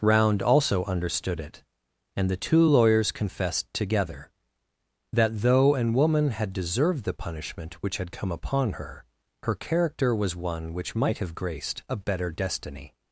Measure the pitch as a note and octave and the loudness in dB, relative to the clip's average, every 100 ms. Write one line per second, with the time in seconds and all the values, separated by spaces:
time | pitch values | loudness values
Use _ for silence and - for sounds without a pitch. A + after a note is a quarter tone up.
0 | G#2+ A2 A2 G#2 A2 C#3 - G2 F#2+ F#2 | 6 6 6 4 4 4 4 0 0 0
1 | F2 - - E2 D2+ - _ _ _ _ | 0 -2 -2 -4 -6 -14 _ _ _ _
2 | _ - F#2+ F#2 - D#3+ E3 C#3 A2+ A2 | _ -2 0 -2 2 4 6 6 6 4
3 | G#2+ - G#2 - F2+ - - - G2+ G#2 | 2 -2 -4 -2 -4 -4 -8 -6 -2 0
4 | F2 C#2 - _ _ _ _ _ _ _ | -2 -6 -16 _ _ _ _ _ _ _
5 | _ A2+ A2+ A2+ A#2 C3 C#3 C#3 A#2 A#2 | _ 0 0 2 2 6 4 4 0 2
6 | D#3+ D#3 D3 G#2+ G#2 F#2+ E2+ F#2+ E3 D#3+ | 2 2 0 -2 -4 -4 -4 0 0 0
7 | G2+ - E2+ D#2+ - - E2 - G2+ - | -4 -6 -6 -8 -10 -10 -12 -6 -6 -4
8 | F2+ - G2 E2 - C#3 B2 D#2 C#2+ - | -8 -6 -6 -4 -2 0 -2 -4 -10 -12
9 | _ _ _ _ - G2+ - E3+ E3+ - | _ _ _ _ -4 -4 -2 0 -2 0
10 | B2+ A2 G2+ F2 F2 E2 E2 E2+ F2 A2 | 0 2 -2 -2 -4 -4 -6 -6 -4 -2
11 | C#3+ - F2+ E2 F2+ D2 - - - G#2+ | -2 -2 -4 -4 -6 -6 -8 -10 -8 -6
12 | G2+ F#2 F2+ E2+ F#2 - - C#2 C#2 _ | -4 -2 -4 -2 -4 -4 -8 -12 -14 _
13 | _ | _